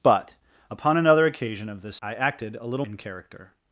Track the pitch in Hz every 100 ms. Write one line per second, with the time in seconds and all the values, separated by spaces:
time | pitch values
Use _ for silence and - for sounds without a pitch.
0 | - 101 - _ _ _ _ 107 151 165
1 | 165 156 160 - 117 104 107 101 104 -
2 | 104 113 135 - 107 120 117 131 139 104
3 | 107 92 - - 92 _ _